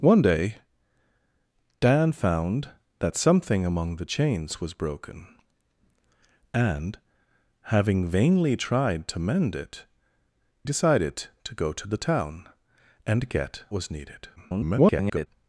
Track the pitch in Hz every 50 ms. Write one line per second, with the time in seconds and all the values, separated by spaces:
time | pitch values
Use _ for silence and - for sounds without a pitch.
0 | 135 160 226 214 131 95 82 78 87 107 113 - _ _ _ _ _ _ _ _
1 | _ _ _ _ _ _ _ _ _ _ _ _ _ _ _ _ - 120 135 151
2 | 160 160 156 - - 95 85 82 82 87 104 139 143 - - _ _ _ _ _
3 | - 85 - - - 160 175 190 - - 113 95 92 87 87 85 82 85 85 82
4 | 87 - - - 147 151 120 82 78 76 - - 87 80 80 - 82 78 73 71
5 | - - - 76 87 - - _ _ _ _ _ _ _ _ _ _ _ _ _
6 | _ _ _ _ _ _ _ _ _ _ - 120 123 107 78 71 78 95 - -
7 | _ _ _ _ _ _ _ _ _ _ _ _ _ - - 104 101 107 98 95
8 | 90 85 85 92 117 165 190 185 170 147 120 110 - - 120 123 127 117 87 80
9 | 80 - - 85 82 95 139 196 175 107 78 69 - - - - - _ _ _
10 | _ _ _ _ _ _ _ _ _ _ _ _ _ 139 143 - - 165 147 113
11 | 85 71 - - - - _ _ _ - 110 - 87 78 76 - - 101 107 104
12 | - - 165 135 80 73 78 90 - - _ _ _ _ _ _ _ _ _ _
13 | _ - 107 120 127 - - 80 69 - - - - _ 104 95 - - 82 76
14 | 71 69 - - - - _ - - - 90 98 131 - 101 120 147 208 - 73
15 | 196 202 - 80 78 _ _ _ _